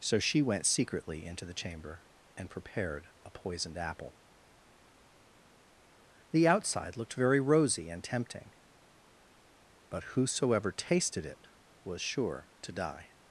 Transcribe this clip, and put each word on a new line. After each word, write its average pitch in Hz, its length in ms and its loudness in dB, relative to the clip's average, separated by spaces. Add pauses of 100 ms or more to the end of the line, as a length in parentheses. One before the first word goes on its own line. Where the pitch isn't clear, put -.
So - 140 2
she 151 240 4
went 107 240 2
secretly 85 600 0
into 87 200 -10
the 87 80 -10
chamber, 80 540 -10 (280)
and 92 140 -10
prepared 82 600 -6 (140)
a - 60 -18
poisoned 85 480 -6
apple; 82 420 -8 (2000)
the 165 160 6
outside 165 500 2
looked 117 160 -6
very 127 260 6
rosy 135 480 4
and 85 160 -8
tempting, - 520 -6 (1300)
but 90 140 -6 (120)
whosoever 120 560 2
tasted - 520 0
it 69 240 -12 (360)
was 87 180 -6
sure 78 500 -4 (120)
to - 80 -12
die. 85 400 -6 (200)